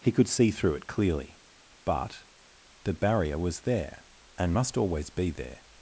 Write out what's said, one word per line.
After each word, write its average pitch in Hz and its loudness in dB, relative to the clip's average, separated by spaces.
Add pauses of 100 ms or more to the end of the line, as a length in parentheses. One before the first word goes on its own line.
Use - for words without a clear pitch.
He 123 4
could 120 4
see 117 4
through 95 2
it 71 -8
clearly, 80 -2 (460)
but 73 -4 (640)
the 98 0
barrier 85 0
was 85 -4
there, 113 -4 (300)
and 90 0
must 127 0
always 87 -2
be 90 -2
there. 64 -12 (200)